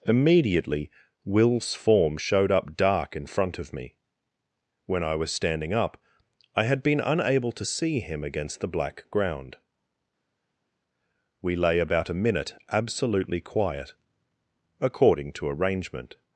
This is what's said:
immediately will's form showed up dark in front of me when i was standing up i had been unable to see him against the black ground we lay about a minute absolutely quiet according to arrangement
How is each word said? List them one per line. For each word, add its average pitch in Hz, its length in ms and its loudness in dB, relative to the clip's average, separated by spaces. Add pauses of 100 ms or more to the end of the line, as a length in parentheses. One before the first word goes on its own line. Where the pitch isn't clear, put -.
immediately 113 800 4 (340)
will's 113 520 2
form 85 420 4
showed 98 360 2
up 90 260 0
dark 95 380 0
in 73 100 -8
front 92 340 -2
of 82 160 -10
me 64 220 -12 (880)
when 90 180 -2
i 80 120 0
was 78 160 -2
standing 80 420 -2
up 110 240 -2 (580)
i 107 100 2
had 135 180 -2
been 147 160 2
unable 131 540 0
to - 120 -8
see 160 360 -4
him 76 240 -8
against 76 360 -8
the 101 80 -4
black 76 420 -6
ground 76 460 -4 (1900)
we 87 140 0
lay 87 220 4
about 82 320 0
a 85 40 -4
minute 98 400 -2 (160)
absolutely 104 680 -2
quiet 78 540 -4 (840)
according 82 540 2
to 78 120 -6
arrangement 80 720 -4 (180)